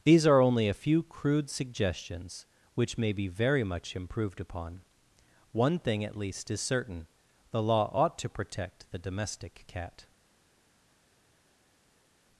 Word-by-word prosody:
These 160 +1 +9
are 140 -4 +10
only 120 -4 +5
a 100 - +2
few 155 - +2
crude 150 -3 0
suggestions, 95 - -4 0.3
which 120 - -1
may 110 -3 +1
be 100 -1 -3
very 120 +8 +2
much 90 -2 -6
improved 90 +2 -5
upon; 90 -1 -10 0.7
one 130 +10 +3
thing 110 -9 -1
at 105 - -10
least 100 -3 -7
is 105 -2 -3
certain, 95 -11 -2 0.4
the 110 - 0
law 110 -1 +3
ought - - +3
to - - -4
protect - - -8
the 95 - -8
domestic 95 +2 -7
cat. - - -11
110 Hz, 135 wpm, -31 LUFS, 95-130 Hz, 0.7 s, are